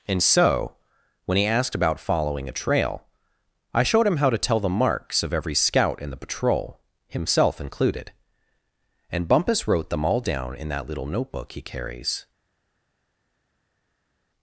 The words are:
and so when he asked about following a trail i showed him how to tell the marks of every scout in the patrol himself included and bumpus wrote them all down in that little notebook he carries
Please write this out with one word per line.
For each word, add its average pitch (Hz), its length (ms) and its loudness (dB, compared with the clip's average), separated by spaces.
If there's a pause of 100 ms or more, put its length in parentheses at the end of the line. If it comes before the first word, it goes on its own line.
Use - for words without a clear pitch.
and 95 140 0
so 71 520 2 (520)
when 92 120 2
he 101 80 2
asked 113 300 0
about 82 240 2
following 73 500 -2
a - 80 -8
trail 78 460 0 (720)
i 120 100 4
showed 220 240 4
him 180 100 2
how 139 120 2
to 120 80 2
tell 113 220 2
the 98 100 0
marks 95 540 0
of 76 100 -2
every 78 220 -2
scout 87 460 2
in 76 80 -6
the 67 80 -8
patrol - 640 -2 (280)
himself 87 540 0
included 80 500 -2 (1000)
and 85 160 -2
bumpus 170 400 2
wrote 85 220 0
them 76 160 0
all 95 160 2
down 65 340 -4
in 73 140 -8
that 67 180 -4
little 71 180 -6
notebook 78 480 -6
he - 80 -10
carries 60 640 -8 (2250)